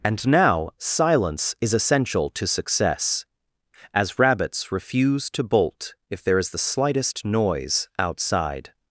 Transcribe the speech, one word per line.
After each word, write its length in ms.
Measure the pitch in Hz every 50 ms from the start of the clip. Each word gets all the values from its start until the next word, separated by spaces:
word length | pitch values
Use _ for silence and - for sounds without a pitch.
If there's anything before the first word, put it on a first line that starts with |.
| -
And 240 | 107 110 104 -
now 440 | 127 143 175 190 139 87 80 80 82 _
silence 760 | _ - - - - 160 165 165 131 95 82 76 73 - - - _
is 120 | 120 110 113
essential 580 | 107 - - 147 139 127 - - 95 76 71
to 160 | _ - 107
success, 760 | 90 - - - - - - 107 85 78 - - - - - - _ _ _ _ _ _ _ _ _ _ - - - -
as 240 | 101 104 87 -
rabbits 540 | - 127 131 127 98 87 73 - - - -
refuse 580 | 95 92 - - - 127 131 139 139 139 - -
to 140 | - - 127
bolt 500 | 101 - 107 90 - _ _ - - - _ _ _
if 140 | 98 - _
there 160 | - 92 95
is 100 | 90 -
the 80 | -
slightest 680 | 82 - - - 131 135 143 139 135 127 - - - -
noise 640 | 104 107 113 107 98 85 69 65 71 - - - _ _ -
outside. 720 | 92 87 80 - - - - 90 80 76 71 67 - - _ _ _ _